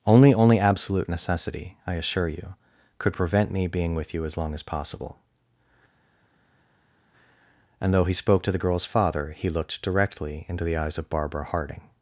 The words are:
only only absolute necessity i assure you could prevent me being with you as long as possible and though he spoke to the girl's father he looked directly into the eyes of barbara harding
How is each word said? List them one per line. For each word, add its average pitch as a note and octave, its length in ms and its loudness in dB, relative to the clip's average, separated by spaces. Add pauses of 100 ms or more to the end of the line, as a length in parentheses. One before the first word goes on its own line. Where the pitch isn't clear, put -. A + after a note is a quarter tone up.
only B2+ 280 10
only A2+ 240 6
absolute G2 500 0
necessity F2 760 -6
i F#2 80 -4
assure E2+ 360 -4
you D#2 260 -12 (420)
could - 160 0
prevent F#2+ 380 0
me F#2+ 160 -2
being E2+ 260 -2
with D#2+ 220 -6
you D#2+ 100 -4
as D#2 120 -6
long D#2 180 -4
as D#2 80 -12
possible - 560 -8 (2500)
and F#2+ 120 0
though F#2 120 4
he F#2 80 0
spoke G2 300 2
to G2+ 80 -2
the F#2 120 -4
girl's F2+ 220 -2
father D#2 500 -2
he F#2 140 -4
looked D#2+ 320 -6
directly F#2 680 -4
into F2+ 160 -6
the E2 140 -2
eyes D#2 200 -4
of D#2 120 -10
barbara D2+ 340 -4
harding - 380 -6 (200)